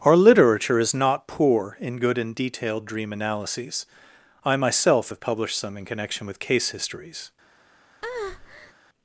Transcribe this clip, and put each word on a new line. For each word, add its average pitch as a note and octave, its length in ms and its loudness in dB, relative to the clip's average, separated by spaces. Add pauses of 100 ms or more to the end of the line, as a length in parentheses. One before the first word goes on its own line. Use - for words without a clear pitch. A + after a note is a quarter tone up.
Our D#3 140 8
literature C#3 600 6
is A2+ 160 0
not C3+ 320 0
poor A2+ 520 2
in B2 200 -8
good A#2+ 180 0
and A2+ 160 -4
detailed A2 520 -6
dream G#2+ 280 -8
analyses. G#2+ 720 -6 (580)
I C3+ 120 0
myself C3 560 2
have G2+ 100 -14
published A2 400 -4
some G#2 160 -10
in G2+ 80 -14
connection G#2+ 420 -8
with G2+ 140 -12
case - 300 0
histories. - 600 -12 (1700)